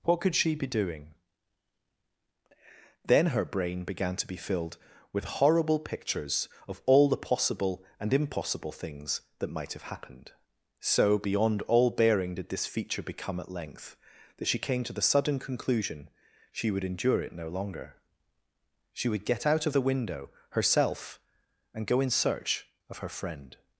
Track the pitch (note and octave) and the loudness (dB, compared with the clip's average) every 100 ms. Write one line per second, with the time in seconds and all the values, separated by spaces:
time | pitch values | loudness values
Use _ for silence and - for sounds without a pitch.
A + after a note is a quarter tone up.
0 | - E3+ F#3+ D3 E3 D#3 B2+ A2 F#2+ D#2 | 2 2 2 2 0 0 0 0 -2 -4
1 | D2+ - _ _ _ _ _ _ _ _ | -12 -20 _ _ _ _ _ _ _ _
2 | _ _ _ _ _ _ - - - _ | _ _ _ _ _ _ -20 -20 -20 _
3 | - B2+ F3 A#2+ E2+ G2 F2 F2+ F2 F#2 | 4 6 6 2 0 0 0 -2 -6 -2
4 | F#2 F#2 - F2+ - F#2 E2 - - - | -2 -2 -6 -8 -2 -2 -2 -8 -20 -20
5 | _ G2+ - - C#3+ E3 D#3 D#3 D#3 - | _ -6 -4 2 4 4 2 0 0 -8
6 | - F#2 D2 - - - - F#2+ - C3+ | -4 -6 -2 -4 -6 -14 -12 -4 6 8
7 | C#3+ C3+ - B2 - G#2 F#2+ F2+ - _ | 8 4 0 0 0 0 -2 -2 -10 _
8 | G#2+ C3+ D3 - - F2+ D#2 - E2 C#2+ | 0 0 0 -4 -4 -6 -8 -8 -10 -8
9 | D2 - _ _ F2+ E2 D2 D2 - G2+ | -8 -8 _ _ -6 -4 -6 -10 -10 -12
10 | - B1+ C#2 _ _ _ _ _ - - | -12 -18 -20 _ _ _ _ _ -2 2
11 | G#2 G#2 G2+ G2 A2 G#2 - A#2+ B2 G#2 | 4 4 2 2 2 0 2 4 4 6
12 | A2+ G#2 F2+ F2+ F2 F#2+ - - G#2 - | 4 4 0 -4 -6 -6 -4 -6 -4 -6
13 | F2+ F2 - F2+ F2 F2+ D#2 - - - | -6 -6 -6 -6 -6 -8 -8 -12 -18 -20
14 | - - - - - A2+ - B2 A#2 G#2 | -20 -20 -20 -8 -4 -4 -2 -2 -2 -2
15 | - C#3+ C#3 C#3 - B2+ - A#2 G2+ D2+ | 2 2 2 -2 -4 -4 0 0 0 -6
16 | D2 _ _ _ _ - A2+ G2 F#2 F2+ | -12 _ _ _ _ -2 0 0 -2 0
17 | B2+ A2 D2+ E2 E2 F2+ G2+ E2 C#2 - | 2 2 0 -6 -6 -4 -4 -6 -10 -16
18 | _ _ _ _ _ _ _ _ _ - | _ _ _ _ _ _ _ _ _ -4
19 | B2 G#2+ - A#2 D3+ D#3 D#3 C3+ C3 C3 | -2 0 0 0 2 2 2 2 2 0
20 | G#2+ D2 C#2 _ _ A2 - D3 B2+ - | -2 -6 -10 _ _ -2 2 2 2 -2
21 | - - _ _ _ _ _ A2+ G#2+ B2 | -10 -16 _ _ _ _ _ -10 0 2
22 | C3 - C3+ D#2 - - - _ _ - | 2 0 0 -2 -4 -6 -6 _ _ -10
23 | F2+ - F2+ D2+ C2+ - _ | -8 -6 -6 -6 -12 -20 _